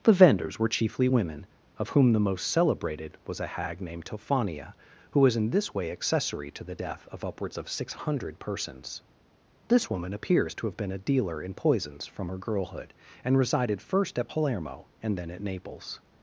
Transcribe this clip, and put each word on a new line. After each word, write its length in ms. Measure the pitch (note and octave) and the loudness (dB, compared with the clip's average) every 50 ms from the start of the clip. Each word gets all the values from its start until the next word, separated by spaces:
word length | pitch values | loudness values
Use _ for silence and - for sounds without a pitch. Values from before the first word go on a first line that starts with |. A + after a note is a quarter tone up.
| _ | _
The 100 | A#3 G3+ | 6 10
vendors 440 | E3+ F#3+ D3+ G#2+ F2 D#2+ D#2 E2 | 10 10 10 10 4 0 -4 -2
were 120 | - A2+ A2 | 0 0 0
chiefly 380 | - - A2+ G#2+ - - B2+ | 2 0 0 -2 2 2 2
women, 400 | B2+ B2+ A#2+ G2 E2 D2+ D2 F2+ _ _ _ _ _ _ | 4 4 2 2 0 -6 -10 -12 _ _ _ _ _ _
of 120 | - G#2+ - | -6 -6 2
whom 240 | - D3 C3+ B2 | 4 6 6 6
the 80 | A2+ A2 | 6 4
most 280 | G#2 G2+ F#2+ F#2 - - | 4 2 0 -2 -4 -2
celebrated 680 | - E3 F3+ D#3+ G#2 - - E2 D#2 D2 D#2 D#2 - - _ | 0 2 2 2 0 0 -2 -6 -6 -6 -10 -12 -12 -12 _
was 140 | - F2+ E2+ | -10 -6 -6
a 80 | F#2 E2 | -6 -6
hag 320 | - - E2+ E2 F2 F2+ | -6 -6 -6 -6 -6 -8
named 240 | F#2+ E2 E2+ E2+ - | -8 -8 -8 -10 -8
Tophania, 720 | - - G#2 - - C#3+ C3 A2+ F#2+ D#2+ C#2+ - - - _ - - - - - _ | -10 -10 -10 -4 -2 0 0 0 -2 -4 -8 -10 -14 -18 _ -20 -20 -20 -20 -20 _
who 80 | - C#3+ | 4 4
was 160 | C3+ B2+ A2+ | 6 6 4
in 160 | A#2 G#2+ A2 | 2 0 2
this 240 | C#3 G3+ G3+ - - | 0 0 -2 -2 -4
way 160 | G2+ F2+ E2 | -4 -4 -4
accessory 640 | F2 - - - D#3+ D3+ - - - D2+ C#2+ D2 | -6 -6 -2 0 0 0 0 -4 -6 -8 -8 -10
to 100 | - - | -10 -12
the 140 | F2 E2+ F2+ | -10 -10 -8
death 340 | - F#2+ D#2+ D#2 - - - | -6 -6 -8 -8 -10 -12 -16
of 120 | - F2+ - | -12 -8 -8
upwards 320 | F#2 - - G2+ F#2 - | -8 -6 -6 -8 -6 -6
of 140 | E2+ D#2+ - | -8 -8 -8
six 240 | - - C3+ - - | -6 -6 -6 -8 -8
hundred 440 | - - D#3 D3 B2+ G#2 D#2+ E2 | -6 -4 -2 -2 -2 -4 -6 -10
persons. 640 | _ - G#2+ G2+ F#2 - D2 C2 C2 C2 - - - _ _ _ _ _ _ _ _ _ _ _ _ _ _ | _ -6 -6 -6 -6 -6 -10 -10 -14 -14 -14 -14 -14 _ _ _ _ _ _ _ _ _ _ _ _ _ _
This 200 | A#3 B3 - - | 4 4 4 2
woman 220 | G#2 F2+ F2 F2+ | -4 -4 -2 -4
appears 420 | G2 G#2 - - F3+ D3+ F2+ D#2+ - | -6 -8 0 2 2 2 2 0 -4
to 100 | - - | -4 -4
have 80 | G#2+ F#2 | -4 -2
been 160 | - G#2 F#2+ | -2 -4 -4
a 60 | F#2+ | -4
dealer 440 | F#2+ - - C#3 C3 G#2+ F2 E2 D2+ | -4 -2 0 2 2 2 0 -4 -4
in 120 | E2 F#2+ F#2+ | -6 -8 -8
poisons 520 | - - D#3+ C3 G2+ - D2 C#2+ D2 - | 0 2 2 2 2 0 -6 -10 -14 -14
from 220 | - - - G2 | -12 -8 -6 -6
her 100 | F2 F#2 | -4 -6
girlhood, 560 | F#2+ F#2+ - G#2+ G2 F2+ - F2 C#2+ C2 - - _ - - - - - | -6 -4 -2 -2 -2 -2 -4 -8 -12 -12 -12 -18 _ -20 -20 -20 -8 0
and 140 | B2+ C3 | 2 4
resided 420 | C3+ B2+ A#2+ - C3+ B2 A2+ G#2 G2+ | 4 4 2 2 0 2 0 -2 -4
first 380 | - - - G3 G3 - - | -4 0 0 0 0 0 -2
at 100 | B2+ A#2 | -6 -6
Palermo 640 | - - D#3 D#3 C#3+ A#2+ F#2 D#2+ C#2 C2 - - _ _ _ | -2 -2 -2 0 0 -2 -2 -4 -6 -10 -12 -16 _ _ _
and 160 | - A2 G2+ | -4 -2 -2
then 140 | F2+ F2 E2+ | -2 -4 -8
at 140 | F2 - G2+ | -8 -6 -6
Naples. 560 | G2+ F#2+ F2+ _ G#2 - E2 - - - - _ _ _ _ | -6 -6 -6 _ -10 -12 -12 -12 -14 -14 -16 _ _ _ _